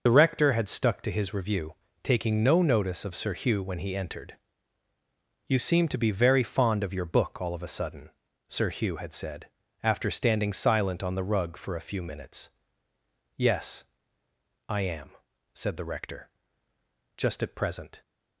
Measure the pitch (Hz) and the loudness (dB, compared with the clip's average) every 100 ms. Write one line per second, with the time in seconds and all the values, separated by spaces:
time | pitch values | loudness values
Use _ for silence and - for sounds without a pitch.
0 | 123 123 165 - 147 117 104 - 123 - | 6 6 6 4 2 2 0 2 0 0
1 | - 95 95 101 92 98 78 - _ _ | -4 -2 -2 -4 -2 -2 -4 -12 _ _
2 | - 123 113 107 117 175 170 113 92 90 | 0 0 2 2 4 4 4 2 2 -2
3 | 101 - 107 90 127 104 95 87 95 95 | -4 -2 -4 -2 0 0 -2 -4 -4 -4
4 | 87 - - - _ _ _ _ _ _ | -6 -8 -12 -18 _ _ _ _ _ _
5 | _ _ _ _ _ 131 - 170 165 123 | _ _ _ _ _ 2 4 4 2 2
6 | 110 98 123 135 123 - 120 107 95 92 | 0 4 4 4 2 2 2 2 -2 -4
7 | 87 123 - - 90 85 85 - 82 80 | 0 0 0 -4 -6 -4 -2 -2 -2 -6
8 | 73 _ _ _ _ - 101 - 101 82 | -18 _ _ _ _ -2 -2 0 -4 -4
9 | 85 - 78 73 - _ _ _ 113 107 | -4 -4 -4 -10 -16 _ _ _ 0 0
10 | 107 - 120 110 104 - 123 110 98 90 | 0 0 2 2 0 2 2 4 0 -2
11 | 92 92 92 101 85 82 - 85 - 98 | -2 -2 0 0 -2 -6 -8 -8 -6 -8
12 | 87 73 65 - - _ _ _ _ _ | -6 -10 -8 -8 -8 _ _ _ _ _
13 | _ _ _ - 120 90 - - - _ | _ _ _ 0 2 2 -2 -4 -10 _
14 | _ _ _ _ _ _ - 104 95 80 | _ _ _ _ _ _ -4 -2 -2 -4
15 | 71 - _ _ _ - 110 85 82 76 | -10 -20 _ _ _ -4 -4 -4 -6 -8
16 | - 67 - _ _ _ _ _ _ _ | -8 -14 -16 _ _ _ _ _ _ _
17 | _ - 123 - 110 - 95 - 78 - | _ -2 -2 0 -4 -2 -4 -4 -10 -18
18 | _ _ _ _ | _ _ _ _